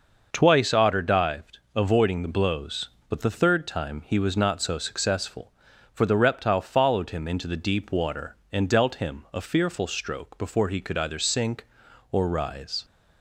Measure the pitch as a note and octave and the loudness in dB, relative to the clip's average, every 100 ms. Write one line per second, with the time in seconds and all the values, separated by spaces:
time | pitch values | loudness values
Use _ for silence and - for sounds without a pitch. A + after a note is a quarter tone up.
0 | _ _ _ - E3 D3+ A#2+ A2+ A2 F#2+ | _ _ _ 2 6 6 4 4 4 2
1 | E2+ G2 E2+ D2 - - _ A2 G2 A2+ | 2 2 2 -4 -12 -20 _ -2 2 4
2 | G#2+ F2+ E2 F#2+ F#2+ D#2 C#2+ - - _ | 4 2 -2 0 0 0 -6 -10 -12 _
3 | _ - A#2 - E3+ F3 - - C#2+ D2 | _ -4 -4 2 2 2 -2 -6 -6 -8
4 | - G#2 G2 G2 G2+ E2+ - E2 - - | -2 0 0 2 0 0 -4 -6 -6 -4
5 | - F#2+ - - - _ _ _ _ - | -2 0 -4 -12 -18 _ _ _ _ -2
6 | G#2+ G#2+ B2 - A2+ F#2+ - C3 C3+ A2 | 2 4 4 2 0 0 2 2 2 2
7 | E2 E2+ D#2 F2+ F2 E2+ G2+ G2+ - F2+ | -2 -6 -4 -4 -4 -4 0 -2 0 -2
8 | E2 C#2+ D2 - _ G2+ F#2+ A2+ B2 - | -2 -4 -10 -16 _ -2 2 2 2 -2
9 | F2 C#2 - - - D#3+ F3 - F#2 - | -6 -8 -10 -10 -2 0 0 -2 -4 -6
10 | - C#2+ - - G2 A2+ G2 F#2+ - E2+ | -6 -8 -10 -10 -2 0 0 -2 -4 -4
11 | D#2+ D#2 - C3 A2+ A#2+ _ _ - - | -4 -4 -2 -2 -2 -4 _ _ -20 -20
12 | _ G2 F2+ E2+ C#2+ C2+ C2+ - - _ | _ 0 0 -2 -4 -8 -10 -10 -10 _
13 | _ _ | _ _